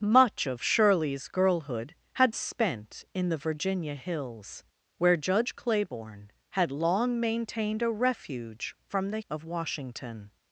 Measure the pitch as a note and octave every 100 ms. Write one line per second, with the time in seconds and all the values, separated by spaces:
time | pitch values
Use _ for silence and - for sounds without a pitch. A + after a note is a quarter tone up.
0 | G3+ A#3+ B3 - C#3 B2 - - G#3+ F#3
1 | D3+ C3+ - F#3 F#3+ F3 D3 A#2 A#2+ -
2 | _ - B3+ - - - G#3+ A2+ G#2+ -
3 | - F#3 F3+ D#3 D#3+ D3+ F#3+ F#3+ D#3 C#3
4 | F#3 D#3+ C3 A2+ G2 - _ _ _ _
5 | F3 E3+ D#3+ G3 A#3+ - - G#3+ G3+ A#2
6 | A2 G#2 G#2 _ _ - E3 C#3+ E3 F#3+
7 | B3 A#3+ A#3 A#3 A#3 A3+ G#3+ A3 A#3 G#3+
8 | B3+ A#3+ - B2 A#2 G#2+ - - _ G3
9 | G3 G#3+ - D3+ D#3+ E3+ E3 - C3 -
10 | B2 A2+ G2+ _ _